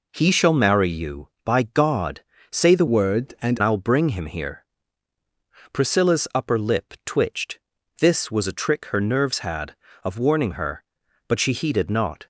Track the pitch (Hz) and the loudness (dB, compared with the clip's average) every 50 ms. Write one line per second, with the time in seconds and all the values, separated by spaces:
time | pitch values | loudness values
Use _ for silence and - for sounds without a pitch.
0 | _ _ - - 156 180 180 - - 170 160 143 110 101 101 104 95 90 85 80 | _ _ -2 2 2 2 4 4 4 4 4 4 4 4 4 4 2 2 0 -4
1 | 80 73 71 71 71 _ _ _ _ - 117 127 127 110 _ - 147 156 143 104 | -6 -6 -8 -10 -14 _ _ _ _ 0 0 0 0 0 _ 0 2 2 0 -2
2 | 87 73 71 - _ _ _ _ _ _ - - - 175 180 175 175 131 113 107 | -2 -4 -6 -10 _ _ _ _ _ _ -6 2 4 4 6 6 4 2 2 2
3 | 98 98 98 113 135 - - _ - 120 123 113 101 110 110 101 95 117 120 143 | 2 2 0 -2 -2 -6 -12 _ -2 -2 0 2 2 0 0 0 0 0 2 2
4 | 165 156 110 90 80 76 - 87 73 67 - - _ _ _ _ _ _ _ _ | 2 0 -2 -4 -6 -6 -8 -8 -8 -8 -10 -12 _ _ _ _ _ _ _ _
5 | _ _ _ _ _ _ _ _ _ _ _ - - _ - - 135 - - 185 | _ _ _ _ _ _ _ _ _ _ _ -20 -20 _ -4 -2 -2 0 2 2
6 | 185 180 170 151 - - - 131 - - 120 110 104 107 113 - _ _ - _ | 4 4 2 0 -2 -4 -4 -6 -2 0 -2 -2 0 0 -2 -2 _ _ -20 _
7 | _ - - 147 120 - _ - - - - _ _ _ _ _ _ _ _ - | _ -4 0 0 0 0 _ -10 -10 -10 -12 _ _ _ _ _ _ _ _ 2
8 | 156 170 165 - - - 110 107 95 95 90 - - - 151 - - - - 104 | 2 2 2 0 -6 -2 -2 -2 -2 -2 -6 -6 -2 -2 -2 -4 -4 -4 -2 -2
9 | 101 104 127 135 143 135 - - - 92 82 78 76 73 - _ _ _ - _ | 0 0 0 0 -2 -2 -4 -6 -6 -6 -6 -6 -8 -10 -14 _ _ _ -20 _
10 | _ 95 90 113 120 143 156 156 135 98 76 - 80 73 76 - _ _ _ _ | _ -8 -6 -2 0 0 0 0 -2 -2 -4 -4 -6 -6 -6 -10 _ _ _ _
11 | _ _ _ _ _ _ 120 - - 135 123 - - 156 127 104 87 80 104 113 | _ _ _ _ _ _ -2 -2 0 -4 -2 -2 -4 -2 0 -2 -2 0 0 -2
12 | 110 82 78 _ - | -2 -2 -6 _ -18